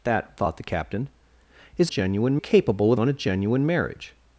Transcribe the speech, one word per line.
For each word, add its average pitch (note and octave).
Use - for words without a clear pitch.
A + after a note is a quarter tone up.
That," A2+
thought -
the -
captain," G2
is F3
genuine G#2+
capable A2+
of A#2
on A#2
a C#3+
genuine A2
marriage." D#3